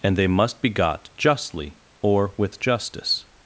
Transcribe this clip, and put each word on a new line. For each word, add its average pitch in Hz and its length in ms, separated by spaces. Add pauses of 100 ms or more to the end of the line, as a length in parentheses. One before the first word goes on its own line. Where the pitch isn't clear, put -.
'And 95 140
they 95 100
must 95 340
be 127 80
got 90 480
justly 80 600 (240)
or 101 360
with 101 220
justice.' - 680 (200)